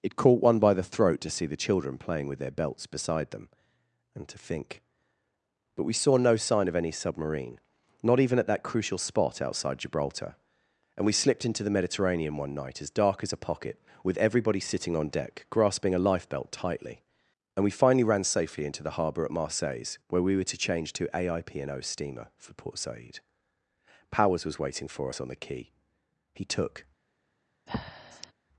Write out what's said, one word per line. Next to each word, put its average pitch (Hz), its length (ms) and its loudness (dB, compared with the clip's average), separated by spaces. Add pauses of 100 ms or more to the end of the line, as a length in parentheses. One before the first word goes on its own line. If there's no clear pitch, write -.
It 101 120 -4
caught 123 260 6
one 117 160 6
by 104 160 6
the 92 100 2
throat 90 380 2
to 80 80 -6
see - 160 -4
the 76 120 -6
children 69 400 0
playing 76 300 -4
with 67 120 -8
their 67 120 -6
belts 71 340 -4
beside 78 460 -4
them, 50 180 -14 (640)
and 82 140 -12
to - 100 -18
think... - 440 -8 (920)
But - 80 -2
we 113 100 0
saw 135 240 4
no 120 180 6
sign 104 320 2
of 82 80 0
any 85 160 0
submarine, 78 680 -4 (460)
not 123 160 4
even 127 180 4
at 113 100 2
that 107 160 0
crucial 101 340 -2
spot - 420 0
outside 67 380 -4
Gibraltar; - 580 -4 (640)
and 98 80 2
we 107 80 4
slipped - 320 2
into 107 180 -2
the 101 60 0
Mediterranean 90 640 0
one 71 180 -6
night 67 280 -8
as 73 80 -10
dark 101 340 2
as - 80 -4
a - 140 -8
pocket - 360 -6 (200)
with 90 140 0
everybody 110 420 2
sitting 87 380 -2
on 78 140 -2
deck - 400 -6
grasping 101 420 2
a 90 60 2
life 92 320 2
belt 69 200 -6
tightly; - 520 -6 (520)
and 95 80 2
we 104 60 4
finally 127 340 4
ran 107 200 4
safely 82 420 -2
into 73 180 -8
the 76 140 -6
harbor 80 260 -2
at - 80 -2
Marseilles, 78 680 -4 (100)
where 90 140 2
we 95 120 4
were 95 100 2
to - 120 -6
change 85 360 -2
to - 220 -4
a 90 140 -2
I 85 140 -4
P. - 180 -10
And 69 100 -6
O. 67 100 -6
steamer 67 580 -10
for - 160 -20
Port - 240 -12
Said. 58 400 -12 (880)
Powers 95 380 2
was 76 120 -6
waiting 69 300 -6
for 65 220 -6
us 64 120 -8
on 64 80 -8
the 62 80 -10
quay. - 360 -12 (640)
He 101 80 -8
took - 420 -4 (1700)